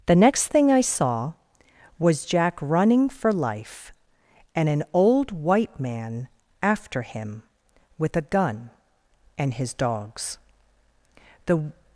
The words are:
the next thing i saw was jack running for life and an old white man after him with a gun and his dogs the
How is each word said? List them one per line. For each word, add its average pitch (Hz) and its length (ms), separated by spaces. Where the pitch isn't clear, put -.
the 175 80
next 202 320
thing 285 240
i 262 100
saw 127 520
was 160 260
jack 170 360
running 214 480
for - 220
life 117 640
and 160 120
an 151 240
old 240 400
white 185 480
man 117 480
after 196 400
him 107 400
with 156 180
a 160 60
gun 120 480
and 139 160
his 123 220
dogs 113 640
the 156 260